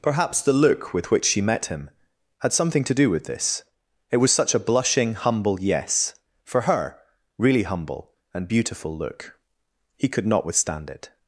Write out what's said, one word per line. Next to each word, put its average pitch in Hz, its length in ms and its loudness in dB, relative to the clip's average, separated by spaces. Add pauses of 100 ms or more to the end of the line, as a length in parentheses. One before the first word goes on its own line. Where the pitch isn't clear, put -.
Perhaps 156 400 0
the 139 120 2
look 139 400 2
with 87 180 -2
which - 140 2
she - 160 2
met 110 260 0
him 71 220 -8 (500)
had 131 140 0
something 165 320 2
to 127 100 0
do 139 140 6
with 82 160 0
this. - 380 -6 (460)
It 123 80 2
was 123 140 4
such - 240 2
a 117 40 2
blushing, 117 540 2
humble 104 480 0
yes, - 540 -2 (280)
for - 180 -2
her, 113 360 -2 (400)
really 120 260 4
humble 85 480 -6 (220)
and 90 160 -6
beautiful 110 500 -2
look. - 400 -10 (600)
He 139 100 0
could 117 180 -2
not 107 200 2
withstand 78 440 -4
it. - 200 -16 (180)